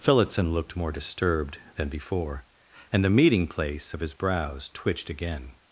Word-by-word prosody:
Phillotson 105 - +5
looked 80 0 -3
more 85 -3 -2
disturbed 75 0 -1 0.2
than 75 - -2
before, 75 -1 -5 0.5
and 95 -1 +4
the - - +5
meeting 115 - +7
place 75 -2 -4
of - - -8
his 80 -1 -4
brows 75 -8 -2
twitched - - -3
again. 75 -7 -7
80 Hz, 155 wpm, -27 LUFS, 75-95 Hz, 0.5 s, meeting